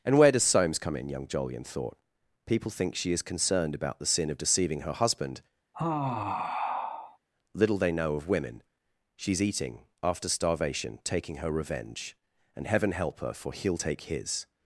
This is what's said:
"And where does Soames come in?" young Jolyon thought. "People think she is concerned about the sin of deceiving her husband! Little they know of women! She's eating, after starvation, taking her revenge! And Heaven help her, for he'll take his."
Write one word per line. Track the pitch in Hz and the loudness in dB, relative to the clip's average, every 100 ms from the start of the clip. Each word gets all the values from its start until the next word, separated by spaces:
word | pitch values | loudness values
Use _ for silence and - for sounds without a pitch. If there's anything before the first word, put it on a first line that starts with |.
"And | - 143 | 6 10
where | 147 | 10
does | 131 | 8
Soames | - - 87 80 | 6 6 4 2
come | 85 | -2
in?" | 71 67 | -4 -4
young | 69 69 | -6 -2
Jolyon | 73 65 60 | -2 -2 -4
thought. | 65 73 60 - _ _ _ _ - | -6 -4 -4 -8 _ _ _ _ 0
"People | 113 110 | 0 0
think | - 92 | -2 -2
she | - 90 | 0 0
is | 85 | 0
concerned | - 90 - 92 80 | -2 -2 2 2 2
about | 71 73 - | -2 -4 -2
the | |
sin | - - 78 | 0 0 0
of | 73 | -2
deceiving | 78 - 85 73 | 2 2 2 0
her | 71 | -4
husband! | 71 117 - 69 65 _ _ _ - 165 151 135 113 101 - - - - - - - - _ _ _ _ | 0 0 2 -4 -8 _ _ _ -4 -2 0 -2 -4 -4 -4 -4 -4 -2 -4 -6 -8 -14 _ _ _ _
Little | 92 107 101 | 2 2 4
they | 90 | 0
know | 82 80 | 0 0
of | 73 78 | -2 0
women! | 92 67 57 _ _ _ _ _ - | -2 -2 -10 _ _ _ _ _ -8
She's | - 90 | -2 0
eating, | 104 - 65 55 - _ | 0 -2 -6 -8 -20 _
after | 87 90 87 | -2 -2 -4
starvation, | - 87 82 76 67 60 55 | 0 0 0 -2 -2 -8 -8
taking | - 110 - 73 | -4 -4 -4 -6
her | 80 | -2
revenge! | 78 76 69 55 57 - - _ _ _ - | -2 -2 -6 -6 -12 -12 -16 _ _ _ -10
And | - | 0
Heaven | 110 101 | 2 2
help | 87 80 - | 0 -4 -4
her, | 60 | -8
for | - - | -6 -10
he'll | - 98 85 | -2 -2 0
take | 78 76 | -2 -4
his." | - 73 - - - _ | -4 -6 -4 -8 -10 _